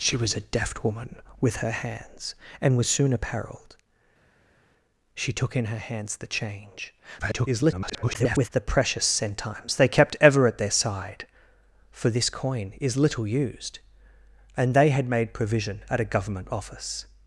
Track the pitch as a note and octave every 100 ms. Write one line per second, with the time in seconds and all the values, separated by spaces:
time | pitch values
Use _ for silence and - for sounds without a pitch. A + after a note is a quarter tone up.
0 | - C3 A2 - - A2+ - - A#2 A2
1 | B2+ - - - B2+ - A2+ G#2+ A#2+ A2
2 | - - - - - - C#3+ B2 A#2 -
3 | C#3 A#2+ - A2 G2+ - - - _ _
4 | _ _ _ _ _ _ _ _ _ _
5 | _ - - - B2 C3 G#2+ A2 - A2+
6 | G#2+ - A2+ - A2 G2+ G#2 - - _
7 | - - G2+ - B2 A2+ D3+ F2+ G2 -
8 | A#2 - B2+ - B2 B2 - - B2 -
9 | - - G#2+ G2+ G#2+ G#2 - - C3 -
10 | D3 - D#3 C#3 B2 - G#2 - A#2 G2
11 | F2+ - - _ _ _ _ _ _ -
12 | B2 A#2 - - C3 B2+ G2 - C#3 B2
13 | D3+ - G#2+ B2+ C3 - - - - -
14 | - - - - - - B2 C3 D3+ C#3
15 | B2 A#2+ A2 - A2 A#2 G#2 G2 - B2
16 | A2 A2 G2 F#2+ F2+ - - - - -
17 | - -